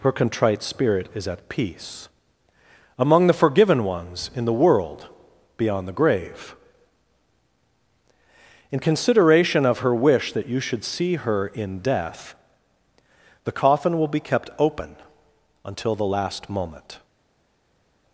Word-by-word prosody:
Her 135 - +2
contrite 115 -4 0
spirit 95 -4 -2
is - - -8
at - - -9
peace, - - -8 0.9
among 165 +4 +5
the 170 - +5
forgiven 165 - +4
ones 90 -2 -7
in 120 -2 -5
the 115 0 0
world - - +2 0.5
beyond 100 -4 -2
the 95 - -11
grave. - - -1 2.2
In 135 - -3
consideration 160 - +4
of 120 0 +1
her 125 -2 +1
wish 140 +6 +2
that - - -4
you 130 +1 -3
should 125 -5 -5
see 175 0 -2
her 105 -8 -3
in 95 -4 -9
death, - - -5 1.1
the - - -4
coffin 145 +5 +2
will 155 -1 0
be 150 +1 -3
kept 130 -5 -3
open 150 - -1 0.7
until 105 +3 -5
the 105 0 -3
last 100 -1 -4
moment. 90 -7 -9
120 Hz, 125 wpm, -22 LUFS, 100-155 Hz, 2.2 s, among